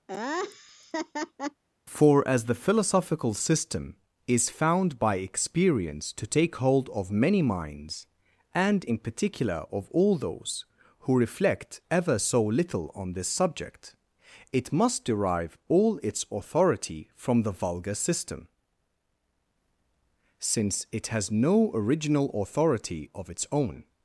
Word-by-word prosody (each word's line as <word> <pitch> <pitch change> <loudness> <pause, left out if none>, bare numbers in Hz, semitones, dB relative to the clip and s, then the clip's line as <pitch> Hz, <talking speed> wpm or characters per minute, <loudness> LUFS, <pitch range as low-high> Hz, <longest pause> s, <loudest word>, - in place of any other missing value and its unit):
For 145 -2 +6
as 130 -3 +2
the 120 +1 0
philosophical 180 - +1
system 150 - -1 0.3
is 120 -1 +4
found 165 -3 +1
by 110 -3 +2
experience 95 - 0
to 110 - -9
take 160 +6 +2
hold 130 0 +2
of 100 -3 -6
many 175 - +3
minds, 80 - -4 0.5
and 190 +2 +2
in 115 -6 -2
particular 120 - -3
of 100 -1 -6
all 195 +4 +4
those, - - -6 0.3
who 130 -1 +2
reflect 115 -2 0
ever 170 -6 +2
so 105 +4 +3
little 125 +12 -1
on 95 -3 -8
this 90 0 -3
subject, 185 - -3 0.6
it 130 - -2
must 250 +2 +2
derive 90 -6 -1
all 205 +6 +4
its 105 - -3
authority 80 -1 0
from 120 -3 +1
the 110 - -2
vulgar 90 +2 -5
system; 170 +11 -2 1.9
since 105 -5 0
it 110 - -5
has 110 -5 -2
no 180 - +4
original 145 +5 +1
authority 100 - -1
of - - -12
its 85 - -4
own. 135 - -2
120 Hz, 120 wpm, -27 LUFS, 100-165 Hz, 1.9 s, For